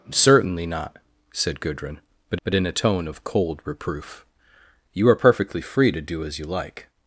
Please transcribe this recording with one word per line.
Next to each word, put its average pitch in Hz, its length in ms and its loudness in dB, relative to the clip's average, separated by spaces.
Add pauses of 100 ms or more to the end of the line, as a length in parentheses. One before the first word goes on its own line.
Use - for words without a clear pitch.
"Certainly 92 560 4
not," 82 320 -6 (340)
said - 280 -6
Gudrun, 73 400 -6 (300)
but 92 140 -4
but 92 120 -2
in 95 100 0
a 85 80 -4
tone 92 340 -2
of - 180 -12
cold 82 400 -2
reproof. - 600 -10 (680)
"You 107 160 4
are 113 80 6
perfectly 101 460 4
free 131 300 2
to 78 100 -6
do 80 220 -6
as 78 140 -8
you 76 80 -8
like." - 420 -8 (200)